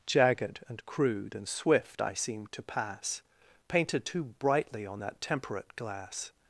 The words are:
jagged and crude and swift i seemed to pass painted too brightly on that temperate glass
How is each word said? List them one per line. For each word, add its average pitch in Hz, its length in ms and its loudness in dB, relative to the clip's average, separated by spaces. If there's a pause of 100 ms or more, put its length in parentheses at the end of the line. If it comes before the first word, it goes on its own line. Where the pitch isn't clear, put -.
jagged 127 600 4
and 113 180 -10
crude 107 500 0
and 101 120 -8
swift - 540 2
i - 140 0
seemed 107 400 -6
to - 80 -10
pass - 600 -6 (480)
painted 170 380 2
too 175 180 -2 (160)
brightly 135 460 2
on 101 160 -8
that 104 200 -6
temperate - 560 -4
glass 98 540 -8 (200)